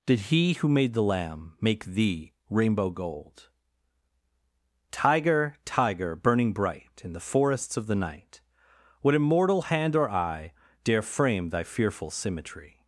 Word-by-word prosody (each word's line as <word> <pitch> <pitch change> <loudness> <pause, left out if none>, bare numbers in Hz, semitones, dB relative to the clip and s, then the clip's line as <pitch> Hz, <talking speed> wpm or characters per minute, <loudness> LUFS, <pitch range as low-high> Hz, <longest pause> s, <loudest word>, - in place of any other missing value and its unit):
Did 130 -3 +4
He 170 +2 +5
who 155 - -1
made 135 -4 +3
the 110 - +2
Lamb, 80 -5 -4
make 110 -1 0
thee? 90 -4 -2 0.2
RAINBOW 105 -2 +2
GOLD 85 -4 -11 1.4
Tiger! 150 -1 +3
Tiger! 95 - -1
burning 120 +4 +2
bright, 100 -1 -5
In 90 - -11
the 85 +2 -11
forests 135 -1 +1
of 110 -3 -5
the 105 -2 0
night, 80 -6 -7 0.6
What 140 +1 +4
immortal 170 +5 +3
hand 155 -1 0
or 150 -2 +3
eye 80 -2 -4 0.3
Dare 110 -2 +2
frame 110 - 0
thy 85 0 -4
fearful - - -3
symmetry? - - -8
110 Hz, 140 wpm, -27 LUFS, 90-145 Hz, 1.4 s, He